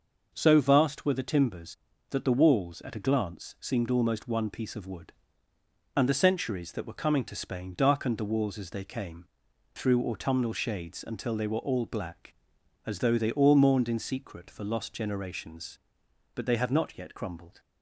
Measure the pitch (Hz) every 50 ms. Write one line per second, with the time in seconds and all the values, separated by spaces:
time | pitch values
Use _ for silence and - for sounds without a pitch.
0 | _ _ _ _ _ _ _ - - 160 156 156 131 139 139 143 160 147 - -
1 | - 147 131 123 127 - - 147 139 117 95 87 82 - - _ _ _ _ _
2 | _ _ - 135 131 135 123 127 156 160 135 104 90 85 92 - - - - 107
3 | - 131 139 131 101 85 87 - - - - _ - - 135 120 120 117 123 123
4 | 120 113 113 107 - - 113 113 110 107 - - 110 - - 104 90 95 95 85
5 | 87 - _ _ _ _ _ _ _ _ _ _ _ _ _ _ _ _ _ 147
6 | 127 123 139 - - 185 190 180 - - 101 90 87 - - - 104 110 107 -
7 | - 156 151 139 117 - 101 - - - 95 90 90 92 90 - 135 135 143 139
8 | - 127 113 101 110 101 110 110 107 104 92 107 98 87 - 101 95 - - 117
9 | 101 87 82 85 85 _ _ _ _ _ _ _ _ _ _ - - 131 123 123
10 | - 127 113 - - 139 131 131 120 113 107 - - 127 107 92 85 82 - -
11 | - - 117 104 - 123 113 107 107 107 110 110 - - 131 127 117 - - 107
12 | 87 82 85 _ _ - _ _ _ _ _ _ _ _ _ _ _ 110 104 90
13 | - 120 117 117 117 110 - - 139 143 147 143 139 139 135 131 120 117 117 113
14 | - - 127 135 - - - 87 - - - - 101 104 113 110 - - - -
15 | 110 107 104 98 98 90 87 - - 82 80 82 - - - _ _ _ _ _
16 | _ _ _ _ _ _ _ - 117 - 120 110 123 110 131 156 165 - - -
17 | 92 - - - - 92 87 85 87 85 _ - _ _ _ _